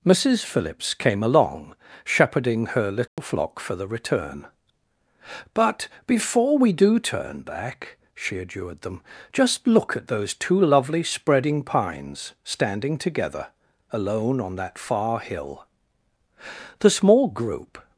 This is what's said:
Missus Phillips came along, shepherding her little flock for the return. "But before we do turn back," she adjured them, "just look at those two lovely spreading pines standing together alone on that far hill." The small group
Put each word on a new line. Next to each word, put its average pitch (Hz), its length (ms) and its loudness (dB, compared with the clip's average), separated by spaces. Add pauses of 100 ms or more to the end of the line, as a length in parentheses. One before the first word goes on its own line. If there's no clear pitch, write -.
Missus 208 400 2
Phillips - 520 -6
came 101 260 0
along, 101 540 2 (280)
shepherding 120 640 0
her 104 240 -2
little 120 300 -6
flock - 380 -4
for - 160 -8
the 95 120 -8
return. 85 600 -6 (1040)
"But 220 360 0 (180)
before 247 500 2
we 247 160 4
do 208 260 4
turn 69 440 -6
back," - 540 -12 (180)
she - 240 -8
adjured 90 420 -12
them, - 220 -10 (300)
"just - 340 2
look 220 300 4
at - 100 -10
those 104 280 -2
two 190 260 2
lovely 147 420 4
spreading 147 600 0
pines 73 680 -4 (120)
standing 117 520 -4
together 87 520 -4 (420)
alone 110 500 -2
on 92 140 -6
that 92 240 -10
far 113 400 -2
hill." 71 480 -10 (1120)
The 202 120 6
small 220 360 4
group 107 560 -8 (140)